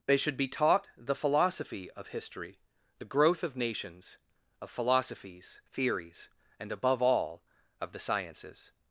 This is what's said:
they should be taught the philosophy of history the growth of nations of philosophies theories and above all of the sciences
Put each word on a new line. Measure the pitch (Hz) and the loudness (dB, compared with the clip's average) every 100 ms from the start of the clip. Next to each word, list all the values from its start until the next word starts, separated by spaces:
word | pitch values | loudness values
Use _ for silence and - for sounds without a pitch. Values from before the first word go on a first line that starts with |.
they | - 139 | 4 4
should | 156 135 | 4 -2
be | 135 | -4
taught | - 156 190 - - | 2 4 4 2 -14
the | 123 | -6
philosophy | 139 147 147 180 - - 104 90 | 0 2 4 2 0 -8 -8 -10
of | - - | -12 -8
history | 120 - 95 87 98 _ _ _ _ | -8 -8 -10 -12 -14 _ _ _ _
the | |
growth | 107 139 151 175 | -4 4 4 4
of | 165 | -4
nations | 127 120 113 95 87 - - _ _ _ _ | -2 -4 -4 -8 -12 -18 -18 _ _ _ _
of | 101 | -10
philosophies | - 120 131 127 - 98 90 - - _ | -2 4 4 2 -10 -12 -16 -18 -20 _
theories | - 127 98 85 - - _ _ _ | -2 0 0 -6 -16 -18 _ _ _
and | 107 | -8
above | 101 127 127 | 0 2 4
all | 127 117 80 85 _ _ _ _ | 4 4 0 -8 _ _ _ _
of | 90 | -8
the | 92 | -6
sciences | - 104 90 78 85 87 - _ _ | -2 -2 -2 -12 -14 -14 -20 _ _